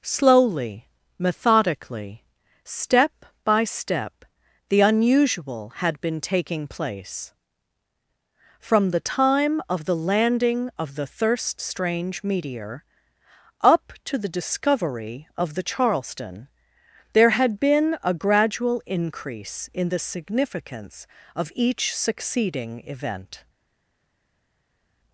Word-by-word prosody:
Slowly, 200 - +4 0.3
methodically, 175 - +1 0.4
step 255 +5 +2 0.2
by 215 +1 +4
step, - - -5 0.5
the 200 +1 +5
unusual 205 - +3
had 165 -5 -2
been 160 -2 -4
taking 170 -5 -2
place. 100 -7 -8 1.3
From 200 -5 +2
the 170 - 0
time 280 +3 +2
of 180 -3 -3
the 180 +1 0
landing 235 +7 +1
of 145 -4 -6
the 145 -1 -4
thirst 225 - -1
strange 180 +1 -4
meteor, 140 - -5 0.7
up 335 - +6
to 275 - -2
the 200 -3 -5
discovery 155 - -2
of 175 -3 -3
the 185 - -4
Charleston, 135 - -2 0.6
there 230 +1 +8
had 230 -2 +2
been 300 +3 +3
a 180 - 0
gradual 215 +6 +2
increase 155 - -6
in 180 -1 -2
the 180 -1 -2
significance 210 - -5 0.3
of - - -4
each 250 -1 0
succeeding 150 - -3
event. 100 -8 -9
185 Hz, 100 wpm, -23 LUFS, 145-235 Hz, 1.3 s, there